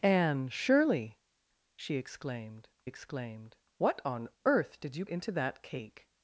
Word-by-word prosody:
"Anne 165 -9 +5
Shirley!" 255 - +4 0.6
she 155 - -4
exclaimed 115 -4 -8
exclaimed, 120 -4 -10 0.2
"what - - +3
on 115 -1 -4 0.2
earth 275 -2 +4
did 150 -2 -8
you 185 - -3
into 180 +5 -4
that 145 -7 -2
cake?" 110 -4 -11
135 Hz, 125 wpm, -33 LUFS, 115-180 Hz, 0.6 s, Anne